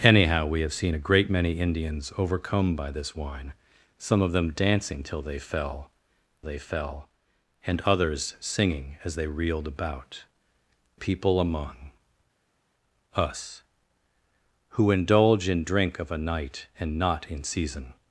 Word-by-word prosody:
Anyhow 85 -9 +8
we 80 +1 0
have 80 0 -2
seen 90 -2 0
a 80 - -2
great 95 +6 +5
many 85 -3 +1
Indians 80 -4 -3
overcome 95 -1 0
by 70 -2 -6
this 75 +2 -7
wine, 70 -2 -9 0.4
some 105 -3 +2
of 90 - +2
them 85 -3 +1
dancing 100 -3 +1
till - - -7
they 70 -2 -7
fell 70 -1 -6 0.5
they 75 -2 -8
fell, 75 0 -7 0.6
and 90 -2 -1
others 80 -7 +2
singing 75 -9 -1
as 85 -3 -5
they 80 -2 -3
reeled 80 0 -2
about, 75 -2 -8 0.7
people 95 0 +1
among: 75 -4 -4 1.2
us, - - -3 1.1
who 105 -2 +4
indulge 105 +1 +6
in 85 -3 +1
drink 95 0 +1
of - - -6
a 80 - -3
night 80 -3 -5
and 80 -1 -4
not 85 -1 0
in 75 -4 -9
season... 75 -5 -5
80 Hz, 140 wpm, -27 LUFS, 75-95 Hz, 1.2 s, Anyhow